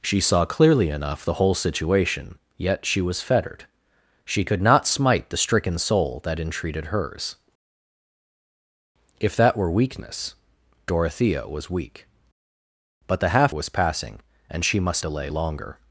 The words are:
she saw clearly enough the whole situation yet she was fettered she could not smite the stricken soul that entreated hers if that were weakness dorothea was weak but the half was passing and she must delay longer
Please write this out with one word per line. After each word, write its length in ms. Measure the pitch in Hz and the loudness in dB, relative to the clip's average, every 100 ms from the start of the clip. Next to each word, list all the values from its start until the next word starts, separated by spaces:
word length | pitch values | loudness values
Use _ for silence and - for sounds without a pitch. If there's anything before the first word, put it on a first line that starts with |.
she 180 | - 101 | 0 0
saw 260 | - 90 | 4 2
clearly 440 | 82 - 160 143 85 | 2 4 6 6 2
enough 340 | 73 71 101 | 0 -4 -4
the 120 | - | -4
whole 180 | - 95 | 2 2
situation 800 | 92 90 - 80 98 90 - - - _ - | 2 -2 -2 2 2 2 -4 -10 -20 _ -6
yet 280 | 90 95 | -4 -2
she 160 | - 101 | -2 -2
was 200 | 90 90 | -2 -4
fettered 440 | - 123 78 - - _ _ _ _ _ | 0 0 0 -14 -20 _ _ _ _ _
she 180 | - - | -6 -4
could 180 | 92 95 | 0 2
not 260 | 101 135 - | 6 4 4
smite 420 | - 135 117 - | 0 2 2 -2
the 80 | - | -4
stricken 400 | - 110 - 85 | 0 0 0 -4
soul 440 | - 107 73 62 | 0 2 0 -4
that 160 | 85 80 | -6 -4
entreated 460 | 80 - 82 76 | -6 -6 -6 -6
hers 500 | 76 104 76 - - - _ _ _ _ _ _ _ _ _ _ _ _ _ _ _ _ _ _ | -4 -4 -6 -8 -12 -12 _ _ _ _ _ _ _ _ _ _ _ _ _ _ _ _ _ _
if 160 | 104 | -2
that 200 | - 117 | 4 4
were 140 | 107 90 | 4 2
weakness 680 | 92 131 - 55 - - - _ _ _ _ - | 2 0 -2 -12 -12 -12 -14 _ _ _ _ -2
dorothea 600 | 85 82 - 120 71 52 | 0 0 0 0 0 -4
was 220 | 76 - | -10 -6
weak 380 | 87 67 - - _ _ _ _ _ _ _ _ _ - | -6 -6 -14 -20 _ _ _ _ _ _ _ _ _ -4
but 120 | 92 | -2
the 100 | 90 | 2
half 260 | 113 143 | 4 4
was 180 | 76 - | 0 -4
passing 500 | - 85 - 57 52 _ _ _ | 0 0 -2 -10 -14 _ _ _
and 160 | 85 - | -4 0
she 140 | 104 | 0
must 260 | 90 85 | 0 -2
delay 280 | 82 76 69 | -4 -6 -4
longer 500 | 78 82 76 - - _ | -2 -2 -4 -10 -14 _